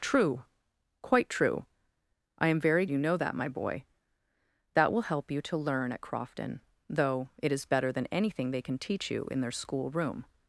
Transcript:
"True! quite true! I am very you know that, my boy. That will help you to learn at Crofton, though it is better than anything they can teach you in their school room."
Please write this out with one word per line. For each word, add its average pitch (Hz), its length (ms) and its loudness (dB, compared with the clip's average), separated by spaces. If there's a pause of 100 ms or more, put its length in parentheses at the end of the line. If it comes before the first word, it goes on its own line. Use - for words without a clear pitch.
"True! 156 420 4 (580)
quite - 280 4
true! - 360 2 (720)
I 156 100 2
am 160 120 4
very 165 300 4
you 139 80 0
know 156 200 2
that, 160 180 -2
my 131 140 -2
boy. - 360 -6 (880)
That 156 180 4
will 226 80 2
help 147 300 -4
you 143 100 -2
to - 160 -4
learn 135 340 0
at - 100 -8
Crofton, - 600 -8 (280)
though 135 400 0 (100)
it 147 120 0
is 139 140 -2
better 131 260 2
than 127 160 -2
anything 175 440 -2
they 127 120 -2
can 127 160 -4
teach - 320 -4
you 113 200 -2
in 131 100 -2
their 120 100 -2
school 135 400 -4
room." 151 360 -4 (220)